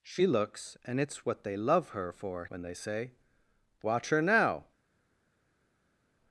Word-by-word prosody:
She 180 - +2
looks 105 - 0
and 125 +1 -3
it's 145 0 -3
what - - -3
they 100 -2 -4
love 125 - +3
her 95 -5 -5
for 90 -1 -8
when 90 -1 -11
they 85 0 -9
say 110 +6 -5 0.7
'Watch 120 +4 -1
her 155 0 +5
now! 220 +6 +5
110 Hz, 145 wpm, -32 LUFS, 95-145 Hz, 0.7 s, her